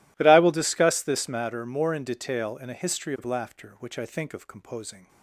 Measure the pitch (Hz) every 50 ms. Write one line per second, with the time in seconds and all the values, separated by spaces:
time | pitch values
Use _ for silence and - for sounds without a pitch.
0 | _ _ _ _ 151 151 156 170 170 175 156 165 151 - - - 165 165 - -
1 | - - 135 - - - 131 117 117 113 117 117 117 120 131 143 156 165 160 151
2 | 131 123 120 - - - 131 120 113 107 120 - 131 123 120 - - 175 - -
3 | - 156 139 120 113 120 123 123 117 - - - - 104 104 _ - 117 - -
4 | 117 - - 165 160 - - 95 - - - 104 _ - 127 117 107 - - 95
5 | 92 _ _ _